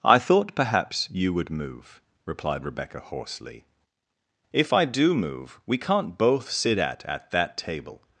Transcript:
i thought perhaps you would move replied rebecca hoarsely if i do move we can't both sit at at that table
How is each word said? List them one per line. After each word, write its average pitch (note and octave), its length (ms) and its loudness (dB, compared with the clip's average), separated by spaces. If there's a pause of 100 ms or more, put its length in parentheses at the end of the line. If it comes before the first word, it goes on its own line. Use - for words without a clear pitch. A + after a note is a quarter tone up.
i A2+ 140 10
thought G3 380 2
perhaps A2+ 560 0
you F#2 220 0
would E2+ 180 -2
move C2+ 500 -10 (240)
replied D2 400 -4
rebecca C2+ 340 -8
hoarsely A#1 640 -12 (840)
if D3 220 2
i F#3+ 100 6
do C#3+ 300 2
move C#2 540 -4
we B2 100 0
can't E3 400 -2
both B2 320 2
sit A2+ 300 0
at C2+ 260 -2
at - 240 -8
that F2 260 0
table D2 460 -10 (180)